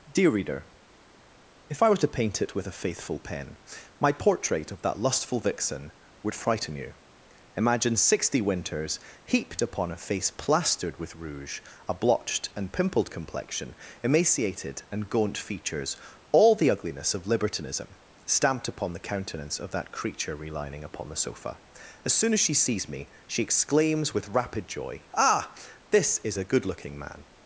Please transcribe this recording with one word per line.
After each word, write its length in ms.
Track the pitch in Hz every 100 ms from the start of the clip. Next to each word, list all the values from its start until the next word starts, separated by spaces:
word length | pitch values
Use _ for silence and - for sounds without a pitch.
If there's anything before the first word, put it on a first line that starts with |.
| -
Dear 200 | - 180
reader, 360 | 107 80 69 - - - - - - - - - - -
if 140 | 147
I 80 | 226
were 80 | 196
to 100 | 143
paint 320 | - 110 -
it 140 | -
with 140 | 98 92
a 100 | -
faithful 400 | 92 85 - 76
pen, 400 | - 71 67 - - - - -
my 120 | 143
portrait 600 | 147 208 185 - 82 -
of 100 | 98
that 160 | 95 -
lustful 420 | 123 - - 123
vixen 520 | 101 - - 69 76 - - -
would 140 | 104 -
frighten 400 | - 113 - 71
you. 180 | 64 - - - - - - -
Imagine 400 | 113 120 120 113
sixty 440 | - - - 135
winters 580 | 98 90 87 78 78 - - - -
heaped 340 | 247 - -
upon 320 | 117 - 87
a 60 | 82
face 320 | - 101 -
plastered 680 | - - 156 160 - 87 78
with 180 | 82 82
rouge, 440 | 80 71 69 - - - -
a 60 |
blotched 560 | 92 120 - - - - -
and 160 | 95
pimpled 380 | - 190 123 98
complexion, 640 | - 78 - - - 62 - - -
emaciated 840 | 120 156 175 - 104 92 71 67 -
and 200 | 104 104
gaunt 260 | 120 104 -
features, 640 | - 95 - 76 69 - - - -
all 240 | 160 220 220
the 140 | 147
ugliness 440 | 101 87 71 -
of 120 | 95 95
libertinism 680 | 113 104 - 67 - - - - -
stamped 440 | - - 139 127 -
upon 260 | - 92
the 60 | 87
countenance 600 | - 101 95 78 73 -
of 120 | 87
that 200 | 92 -
creature 460 | - 113 - - 73
relining 460 | 78 78 71 73
upon 260 | 73 - -
the 60 | 76
sofa. 440 | 60 - - - - - - - -
As 80 |
soon 180 | - 226
as 80 | 214
she 140 | -
sees 340 | 147 - 104 -
me, 220 | 69 71 - -
she 160 | -
exclaims 720 | 107 - - 147 156 156 151
with 140 | 104 104
rapid 400 | 113 120 113 90
joy, 340 | - 65 71 -
"Ah! 380 | - 262 190 - - - - -
this 300 | 214 156 -
is 180 | 110 101
a 80 | 92
good 180 | 131
looking 340 | 95 85 - 73
man! 280 | 71 - - -